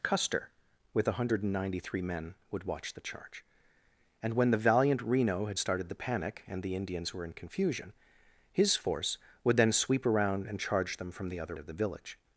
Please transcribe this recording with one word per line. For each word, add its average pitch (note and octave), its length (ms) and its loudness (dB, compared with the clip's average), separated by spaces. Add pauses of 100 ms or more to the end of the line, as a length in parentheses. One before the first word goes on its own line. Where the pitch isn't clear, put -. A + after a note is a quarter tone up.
Custer - 460 0 (460)
with A2 100 2
one G2+ 120 0
hundred A#2 260 0
ninety F#2+ 360 -2
three F#2 220 -6
men F2 320 -4 (160)
would F#2 140 -8
watch E2+ 320 -6
the - 100 -16
charge, - 400 -14 (800)
and A2+ 100 0
when B2 160 6
the A#2 80 6
valiant B2 420 4
Reno A2+ 460 2
had - 140 -4
started F#2 320 -2
the - 140 -10
panic G#2 440 -4
and F#2 160 -6
the F#2+ 100 -2
Indians F2+ 400 -4
were F2+ 120 -6
in E2+ 80 -10
confusion, - 580 -4 (580)
his - 280 4
force - 400 -2 (260)
would A#2+ 140 6
then A2+ 160 8
sweep - 320 2
around G2+ 420 2
and G2+ 100 -6
charge F#2 380 0
them F2+ 160 -8
from F#2+ 160 -6
the F2 140 -4
other D#2+ 180 -6
of D2 80 -12
the D#2+ 60 -10
village. F#2 440 -4 (200)